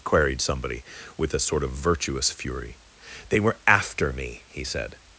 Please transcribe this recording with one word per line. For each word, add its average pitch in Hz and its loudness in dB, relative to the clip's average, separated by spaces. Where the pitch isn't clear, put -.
queried 71 4
somebody, 65 -4
with 78 -2
a 71 0
sort 73 0
of 65 -4
virtuous 69 0
fury. 64 -10
"They 123 4
were 107 2
after 98 4
me," 64 -8
he 69 -10
said. - -6